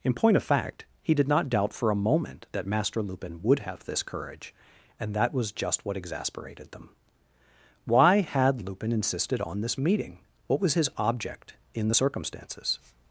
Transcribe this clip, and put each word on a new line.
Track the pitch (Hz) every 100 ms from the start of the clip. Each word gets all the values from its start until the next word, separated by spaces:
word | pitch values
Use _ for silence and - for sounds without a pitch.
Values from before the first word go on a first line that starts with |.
In | 139
point | 123 226 165
of |
fact, | - 139 82 - - _
he | -
did | 139 135
not | 147 147
doubt | 113 101
for | - 113
a |
moment | 104 101 156 143 67 -
that | 101 92
Master | 107 101 117
Lupin | 104 92 87 82
would | 104 139
have | 101 90
this | - 80
courage, | - 82 73 71 - _ - - _ _
and | 107
that | 104 117
was | 139 110
just | - 101 -
what | 104 98
exasperated | 85 76 - - - - -
them. | - 65 _ _ _ _ _ _ _ _ _ -
Why | 117 160 202
had | 170 139 131 131
Lupin | 92 92 110
insisted | 117 - - - 110
on | 82 95
this | 113 -
meeting? | 143 196 - 78 _ _ _
What | 143
was | 185
his | 170 147 -
object, | 110 117 98 101 - - _
in | 117 107
the |
circumstances? | - 135 - 85 - - - - - - _ _